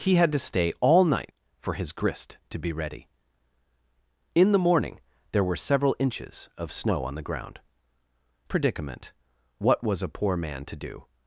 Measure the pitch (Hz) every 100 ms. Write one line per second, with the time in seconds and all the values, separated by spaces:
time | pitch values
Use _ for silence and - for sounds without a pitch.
0 | 190 175 165 147 - 92 85 - 131 170
1 | 175 104 - _ _ _ - 87 82 -
2 | 98 - - - _ 82 80 78 76 62
3 | - _ _ _ _ _ _ _ _ _
4 | _ _ _ 165 196 202 175 165 76 -
5 | _ _ _ 107 92 85 - 139 139 -
6 | 135 - - - - - 85 - 117 82
7 | 65 71 76 73 52 - _ _ _ _
8 | _ _ _ _ _ 170 139 - 73 64
9 | - _ _ _ _ _ 101 127 110 92
10 | 90 - 104 90 80 67 69 73 76 50
11 | - _